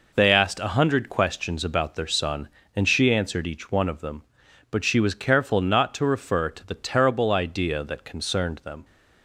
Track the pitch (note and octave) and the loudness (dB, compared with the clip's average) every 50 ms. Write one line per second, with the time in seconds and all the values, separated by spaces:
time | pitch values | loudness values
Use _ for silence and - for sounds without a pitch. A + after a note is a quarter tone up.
0 | _ _ _ - G2+ G2+ G2 G2 G2 F#2+ - - G#2+ G#2 F2+ B2 D#3 D#3+ C#3+ C3 | _ _ _ 4 6 8 8 6 4 2 -2 -8 -6 -2 2 2 2 2 2 0
1 | A2 - - - G2 F2 - - - - E2+ D#2+ F#2 E2+ D#2+ E2+ D#2 D2+ _ - | -2 -2 0 0 0 0 0 -6 -6 -6 -6 -4 -4 -2 -2 -2 -2 -2 _ -8
2 | D#2+ - - - D#2+ D2+ D2 D2 D2 - _ - _ _ _ G2+ G2 - - - | -6 -4 -4 -4 -2 -4 -4 -6 -8 -12 _ -20 _ _ _ -2 0 0 2 2
3 | C3 B2+ A#2 A2 G2+ - - F2+ D#2+ E2+ D#2+ - - - G2 G2 F#2+ F2+ D#2+ D2 | 4 4 4 2 0 -2 -4 -4 -4 -4 -8 -10 -8 -2 0 0 0 0 -4 -6
4 | - D2+ D2+ D2+ _ _ _ _ _ _ - - _ _ - G#2+ - - - A#2+ | -8 -10 -10 -10 _ _ _ _ _ _ -20 -20 _ _ -6 -4 -2 2 2 2
5 | G#2+ G2+ F#2+ - - - C3 C#3 C3 - A2 G2 F#2 F#2+ G2+ A#2+ C3+ - - - | 2 2 -2 -4 0 2 2 2 2 2 0 0 2 2 2 2 0 -2 -4 -4
6 | D3 C#3 C#3 - - - G2+ E2+ D#2+ D#2 - - - - F2 - - - - B2+ | -2 -2 -2 -4 -2 -2 -2 0 0 -2 -6 -10 -14 -14 -14 -12 -10 -2 0 2
7 | C3 C3 A#2+ A#2 A#2 G#2+ G2+ F#2+ F2+ E2+ E2 G2 F2+ E2 D2+ D2 D2 C#2+ D2 - | 2 2 2 2 0 2 2 0 0 -2 -2 -2 -2 -2 -2 -4 -4 -6 -8 -10
8 | _ - - E2+ - - - F#2+ F2+ E2+ D#2+ - _ - D2 D#2 - _ _ _ | _ -12 -10 -8 -6 -2 -2 -2 -2 -2 -4 -8 _ -14 -14 -14 -16 _ _ _
9 | _ _ _ _ | _ _ _ _